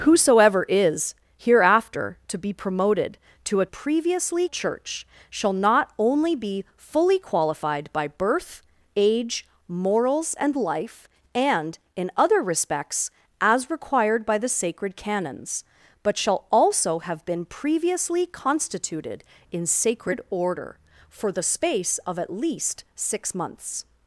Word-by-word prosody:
Whosoever 230 - +7
is, 160 -6 +2 0.2
hereafter, 225 -4 +4
to 205 - -6
be 205 +3 -5
promoted 195 +2 -1 0.2
to 200 -3 +1
a 185 - 0
previously 345 +3 0
church - - -5 0.2
shall 205 -3 -1
not 200 +4 +4
only 295 +9 +2
be 195 -5 -6
fully 355 +5 +2
qualified 155 - -2
by 155 -1 -1
birth, 190 - -3 0.3
age, 225 +4 +1 0.2
morals, 230 - 0
and 285 +1 +1
life, 275 - -4 0.3
and, 245 - 0 0.2
in 185 0 -5
other 425 -3 +5
respects, - - -1 0.3
as 240 +5 +4
required 235 -8 +1
by 215 -1 +1
the 255 - -3
sacred 185 -4 -2
canons, 210 -1 -5 0.4
but - - +1
shall - - 0
also 180 - +4
have 170 -1 -8
been 175 -1 -4
previously 345 - 0
constituted 265 - -4 0.3
in 170 -1 -5
sacred 225 0 +1
Order, 180 - -4 0.3
for 210 -3 -4
the 185 - -4
space 250 - +1
of 180 0 -5
at 170 - -6
least 310 - -3
six - - -3
months. - - -7
215 Hz, 125 wpm, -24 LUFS, 180-290 Hz, 0.4 s, Whosoever